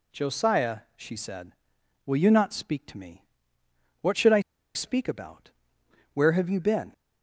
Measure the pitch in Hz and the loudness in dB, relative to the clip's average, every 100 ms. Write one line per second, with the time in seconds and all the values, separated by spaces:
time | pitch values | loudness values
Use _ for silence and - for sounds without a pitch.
0 | _ - 143 - 220 190 120 107 _ _ | _ -6 -6 0 2 2 0 -4 _ _
1 | - 107 - 95 92 _ _ _ _ _ | -14 -12 -10 -12 -14 _ _ _ _ _
2 | - 139 190 220 202 - - 143 - 104 | -6 2 6 6 4 -6 -8 -8 -8 -16
3 | 92 85 _ _ _ _ _ _ _ _ | -16 -20 _ _ _ _ _ _ _ _
4 | 175 202 226 214 - _ _ - - 254 | -4 2 4 4 0 _ _ -12 -4 -4
5 | - 110 82 80 _ _ _ _ _ _ | -4 -8 -12 -18 _ _ _ _ _ _
6 | _ - 151 170 180 190 175 214 90 _ | _ 2 2 2 0 0 0 -2 -4 _
7 | _ _ | _ _